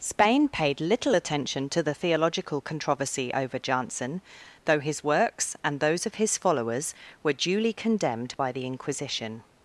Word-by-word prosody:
Spain 245 Hz, +8 st, +5 dB
paid 150 Hz, -, 0 dB
little 235 Hz, -, +3 dB
attention 145 Hz, -5 st, 0 dB
to 170 Hz, +4 st, +1 dB
the 150 Hz, -1 st, 0 dB
theological 165 Hz, -1 st, 0 dB
controversy 140 Hz, -3 st, -2 dB
over 130 Hz, -1 st, -2 dB
Jansen, 130 Hz, +5 st, -3 dB, 0.4 s
though 155 Hz, -2 st, +5 dB
his 150 Hz, 0 st, -3 dB
works 150 Hz, +11 st, +2 dB
and 145 Hz, -2 st, -1 dB
those 160 Hz, +6 st, +2 dB
of 225 Hz, -, -4 dB
his 220 Hz, 0 st, +2 dB
followers 140 Hz, -5 st, 0 dB, 0.3 s
were 150 Hz, -2 st, +3 dB
duly 205 Hz, -, +1 dB
condemned 160 Hz, -, -1 dB
by 135 Hz, -3 st, -1 dB
the 130 Hz, 0 st, -6 dB
Inquisition. 130 Hz, -4 st, -5 dB
150 Hz, 150 wpm, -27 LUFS, 135-175 Hz, 0.4 s, Spain